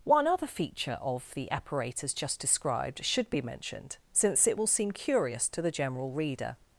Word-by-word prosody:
One 300 0 +6
other 335 -1 +2
feature 150 - -4
of 130 -2 -5
the 135 -2 -7
apparatus 135 0 -3
just - - -2
described - - +1
should 250 -3 +1
be - - -1
mentioned, - - -9
since 210 +1 +6
it 230 - +2
will 220 +1 -1
seem 210 -3 +4
curious 130 - 0
to 170 - -5
the 170 -1 0
general 135 -3 -4
reader. 145 -2 -4
155 Hz, 175 wpm, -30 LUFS, -, -, One